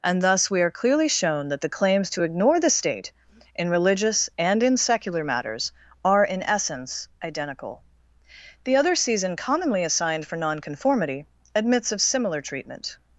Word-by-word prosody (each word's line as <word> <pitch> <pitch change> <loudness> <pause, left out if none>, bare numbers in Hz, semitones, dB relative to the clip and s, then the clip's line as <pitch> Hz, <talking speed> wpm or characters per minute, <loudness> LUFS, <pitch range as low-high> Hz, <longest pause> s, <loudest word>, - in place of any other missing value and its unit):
And 180 0 +1
thus 185 0 +4
we 190 -3 +1
are 175 0 +2
clearly 285 - +2
shown 155 - 0
that 140 0 -5
the 160 - -3
claims 195 0 +1
to 175 - -2
ignore 195 - +3
the 335 -2 +3
state - - 0 0.4
in 175 -1 -3
religious 195 +5 +2
and 190 +7 +2
in 255 0 +4
secular 205 -9 0
matters 120 -3 -3 0.3
are 200 +2 +5
in 185 -1 -3
essence 155 -11 -3
identical. 150 -4 -9 0.8
The 260 +1 +2
other 355 +6 +3
season 205 - +1
commonly 275 - -1
assigned 160 -1 0
for 170 - -8
nonconformity, 155 - -2 0.3
admits 240 +2 +1
of 210 - -4
similar 205 - +2
treatment. 135 - -9
185 Hz, 155 wpm, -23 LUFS, 160-230 Hz, 0.8 s, are